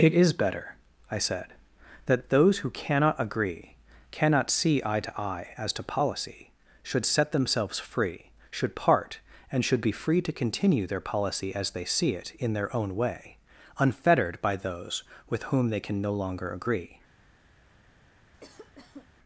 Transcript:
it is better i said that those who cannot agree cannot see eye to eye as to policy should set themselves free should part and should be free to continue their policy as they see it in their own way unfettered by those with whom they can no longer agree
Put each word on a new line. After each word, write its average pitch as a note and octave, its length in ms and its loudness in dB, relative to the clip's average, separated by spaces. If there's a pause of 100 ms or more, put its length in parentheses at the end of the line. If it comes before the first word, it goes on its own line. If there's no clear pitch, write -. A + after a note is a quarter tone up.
it D#3+ 140 6
is F3 180 6
better - 440 -4 (340)
i A2 80 -2
said - 340 -4 (540)
that B2+ 220 0
those D#3+ 360 6
who A#2+ 60 -2
cannot D3+ 500 0
agree G#2 540 -4 (340)
cannot D3+ 400 2
see - 340 2
eye A2 160 -2
to - 220 -8
eye F#2 280 -6 (100)
as G#2+ 140 -4
to - 100 -6
policy - 680 -4 (300)
should A#2+ 240 -2
set - 280 2
themselves A#2+ 440 0
free - 540 -4 (180)
should - 260 -4
part - 440 2 (320)
and C3 120 0
should B2+ 180 2
be A2 100 0
free F3 320 0
to D#3+ 100 -4
continue B2 540 2
their F#2+ 140 -4
policy G2 520 -2
as G2+ 160 -2
they F2+ 160 -8
see C#3+ 300 0
it - 240 -12
in A#2 140 0
their G2+ 220 -2
own G2+ 200 -2
way G2+ 420 -4 (400)
unfettered C3 640 2
by G2+ 140 0
those F#2+ 480 -8 (260)
with A#2 140 -2
whom B2+ 260 0
they G#2+ 100 -2
can G2+ 220 -4
no G#2 140 0
longer F#2 360 -4
agree F#2+ 460 -4 (2250)